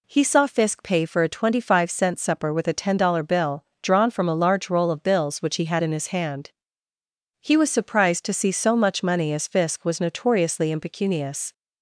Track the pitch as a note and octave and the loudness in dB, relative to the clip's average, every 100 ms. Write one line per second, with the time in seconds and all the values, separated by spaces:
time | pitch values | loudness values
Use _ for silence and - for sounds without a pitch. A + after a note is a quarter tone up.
0 | _ C#4+ C#4 C#4+ C#4+ - A3 - - F3 | _ 0 4 4 2 2 0 -2 -2 0
1 | E3 F3 E3 - - B3 - F#3 F3 - | 0 0 0 0 -2 -2 2 2 2 0
2 | F#3 F3+ - E3 D#3 D#3 E3 D#3 G3 F#3+ | -2 -2 -4 -2 -2 -2 -2 -2 -2 2
3 | F#3 E3+ D#3 F3+ D3+ C#3+ _ _ - F#3+ | 2 0 0 0 0 -4 _ _ 0 2
4 | A#3 - F3 D#3+ F3 F#3+ - F3 E3+ D3+ | 2 0 -2 2 2 0 0 0 0 0
5 | F#3+ F#3+ D3 - D#3+ - D#3+ E3 E3 D#3 | 0 0 0 -2 -4 -2 -2 0 0 -2
6 | - F#3 D#3+ C#3 C#3+ _ _ _ _ _ | -4 -4 -4 -8 -14 _ _ _ _ _
7 | _ _ _ _ - D4+ D#4 - - A3 | _ _ _ _ 0 2 2 0 0 2
8 | F#3 F3 - G3 G3 F3+ A3 A#3 G3 - | 2 0 -4 -2 -2 0 0 2 2 0
9 | F3+ F3 D#3 D3+ - F#3+ D#3+ - E3+ E3 | -2 0 -2 -4 -2 0 0 -2 -4 -2
10 | E3+ - B3 A3 E3 - D#3 D#3 E3 - | -4 -2 0 2 0 0 -2 -2 -8 -4
11 | G3 E3+ C#3 D3 - _ _ _ | -2 -2 -4 -8 -10 _ _ _